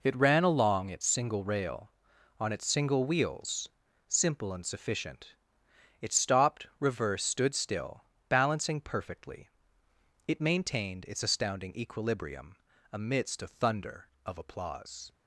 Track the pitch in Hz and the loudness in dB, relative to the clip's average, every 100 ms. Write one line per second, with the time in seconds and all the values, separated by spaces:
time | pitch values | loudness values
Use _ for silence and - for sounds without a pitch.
0 | 135 127 139 156 180 151 107 95 95 90 | 0 4 6 8 6 6 6 4 0 -4
1 | - - 120 104 98 104 90 60 - _ | 0 0 0 -2 0 0 0 -6 -12 _
2 | _ _ _ _ 107 104 - 147 143 139 | _ _ _ _ -4 -2 0 0 2 2
3 | 127 170 95 - - - - _ _ _ | 2 2 0 -2 -8 -8 -8 _ _ _
4 | _ - 175 143 101 92 87 - - 107 | _ 2 2 0 -6 -6 -6 -6 -4 -4
5 | - 65 - - _ _ _ _ _ _ | -4 -12 -20 -20 _ _ _ _ _ _
6 | 107 - - 131 147 - - _ 139 120 | -2 -2 4 6 6 2 -20 _ -2 2
7 | 110 95 - - 135 135 - 90 65 - | 0 0 -2 0 0 0 -4 -4 -4 -12
8 | _ _ _ 131 139 156 - 151 - 107 | _ _ _ 4 4 0 -2 -6 -4 -6
9 | - 87 - - - _ _ _ _ _ | -6 -12 -12 -16 -18 _ _ _ _ _
10 | _ _ - 156 156 180 185 120 98 92 | _ _ -4 0 2 0 0 -4 -4 -8
11 | - 101 107 - 104 98 92 110 117 - | -10 -6 -2 0 -2 -2 -8 -8 -8 -4
12 | 110 107 80 69 73 - _ _ _ 104 | -2 -2 -4 -10 -14 -20 _ _ _ -8
13 | 107 131 - - 90 _ 117 107 - - | -2 -2 -2 -8 -10 _ 0 0 -8 -14
14 | - _ - 82 - - 87 65 - - | -20 _ -12 -12 -12 -8 -8 -8 -12 -16
15 | - _ | -16 _